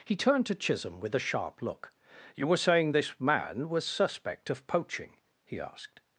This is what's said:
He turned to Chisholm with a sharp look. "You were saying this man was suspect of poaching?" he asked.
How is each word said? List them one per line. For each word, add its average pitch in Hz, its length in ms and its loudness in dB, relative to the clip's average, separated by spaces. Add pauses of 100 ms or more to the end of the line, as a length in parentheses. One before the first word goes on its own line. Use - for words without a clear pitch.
He - 100 0
turned 262 320 4
to 202 80 0
Chisholm 95 440 -2
with 107 160 -4
a 131 40 2
sharp 98 420 -4
look. - 300 -6 (440)
"You 139 120 -2
were 170 100 4
saying 165 360 4
this 147 280 0
man 131 500 0
was 165 160 -2
suspect - 640 -4
of 135 160 -4
poaching?" - 540 -4 (240)
he 95 160 -8
asked. - 400 -12 (180)